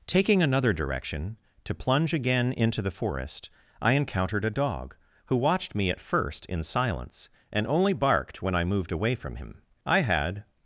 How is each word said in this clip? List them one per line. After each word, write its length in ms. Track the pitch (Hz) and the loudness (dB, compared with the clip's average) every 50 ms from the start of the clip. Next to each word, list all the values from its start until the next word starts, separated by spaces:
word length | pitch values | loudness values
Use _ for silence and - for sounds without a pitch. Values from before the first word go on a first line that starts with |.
| _ | _
Taking 360 | - - 185 196 - 208 185 170 | 2 2 4 4 6 6 6 6
another 300 | 143 131 135 131 120 92 | 4 4 4 4 2 2
direction, 640 | - 76 67 67 65 - - - 73 78 98 110 _ _ _ _ _ _ | 2 0 -2 -2 -4 -4 -6 -6 -6 -6 -6 -8 _ _ _ _ _ _
to 120 | - - | -8 -8
plunge 380 | - - 131 131 143 165 151 170 | -4 0 2 2 2 2 2 0
again 400 | 151 120 127 127 123 120 123 - | 0 0 0 2 2 2 0 2
into 280 | - 113 113 - - | 2 2 2 2 0
the 100 | 95 98 | -4 -4
forest, 580 | - - 120 104 71 65 65 - - - - - _ _ _ _ _ - | -4 -2 -4 -4 -2 -4 -6 -6 -8 -12 -14 -16 _ _ _ _ _ 0
I 120 | - 113 127 | 2 2 2
encountered 520 | 143 143 - - 95 92 90 107 101 98 | 2 0 0 0 -2 -2 0 -2 -2 -2
a 40 | 110 | -2
dog, 460 | 107 135 143 139 92 64 65 65 - _ _ _ _ _ _ | -2 -2 -2 -2 -2 -6 -8 -12 -16 _ _ _ _ _ _
who 100 | - 135 | -2 0
watched 380 | 123 123 151 175 185 - - - | 2 2 2 0 0 -2 -4 -2
me 140 | 104 98 90 | 0 0 0
at 120 | - - | 0 -2
first 440 | - - - 165 - 71 - - - | -4 -2 -2 -2 -2 -2 -6 -10 -8
in 160 | - 90 85 80 | -6 -4 -4 -4
silence, 680 | - - 120 127 123 85 62 60 - - - - - _ _ _ _ | -2 -2 0 0 0 -2 -4 -6 -10 -12 -14 -14 -14 _ _ _ _
and 160 | - 107 107 | -4 -2 0
only 260 | - 143 170 190 202 185 | 0 2 2 2 2 2
barked 480 | 113 135 139 117 73 67 - - - | 2 2 4 4 2 2 -4 -10 -4
when 140 | - 95 90 | -2 0 2
I 80 | 87 85 | 2 2
moved 280 | 87 101 101 90 - | 2 0 0 0 -2
away 240 | 87 80 101 117 127 | -2 0 0 0 0
from 200 | - - 69 58 | -2 -6 -10 -8
him. 260 | 57 60 55 - - _ _ _ _ _ | -8 -12 -12 -14 -18 _ _ _ _ _
I 160 | - 160 190 | 0 2 2
had 420 | 151 110 87 73 71 85 98 104 - _ _ _ _ | 4 2 2 2 2 0 -4 -6 -12 _ _ _ _